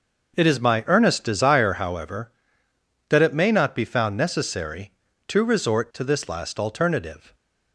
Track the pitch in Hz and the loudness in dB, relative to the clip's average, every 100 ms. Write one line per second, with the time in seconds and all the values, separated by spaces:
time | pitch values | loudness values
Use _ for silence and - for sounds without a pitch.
0 | _ _ _ - 165 127 120 113 - 196 | _ _ _ 0 2 4 2 2 2 4
1 | 220 - - 98 131 147 107 87 92 90 | 4 2 -4 2 4 4 2 0 -4 -6
2 | 78 101 117 _ _ _ _ _ _ _ | -8 -10 -12 _ _ _ _ _ _ _
3 | _ 151 156 143 196 214 143 - 110 123 | _ 2 2 2 2 2 0 -2 -4 -2
4 | 110 101 170 - - 95 78 82 98 _ | -2 -2 -4 -4 -6 -6 -8 -10 -14 _
5 | _ _ - 196 226 220 - 110 120 - | _ _ -2 -2 0 0 0 -2 -2 -8
6 | 131 143 - 82 82 - 107 - 170 147 | -4 -4 -4 -8 -8 -6 -6 -2 -2 -2
7 | 82 76 _ _ _ _ _ | -6 -16 _ _ _ _ _